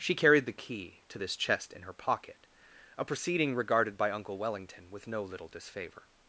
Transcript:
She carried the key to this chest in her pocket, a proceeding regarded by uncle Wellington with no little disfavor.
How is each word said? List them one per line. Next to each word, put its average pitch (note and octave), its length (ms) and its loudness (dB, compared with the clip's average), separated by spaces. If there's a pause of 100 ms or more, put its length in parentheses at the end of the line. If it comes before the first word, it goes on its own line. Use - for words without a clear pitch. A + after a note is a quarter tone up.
She F3+ 140 2
carried D3 320 8
the A2+ 140 -8
key G2+ 480 -10
to - 100 -10
this F#2+ 180 -4
chest - 380 0
in F#2 80 -14
her F#2 100 -12
pocket, - 560 -4 (480)
a - 80 -2
proceeding D3+ 500 0
regarded A2+ 440 2
by G#2 140 2
uncle G2+ 260 -6
Wellington F#2+ 520 -6
with G2+ 160 -12
no A2 160 -4
little F#2 280 -10
disfavor. - 580 -12 (200)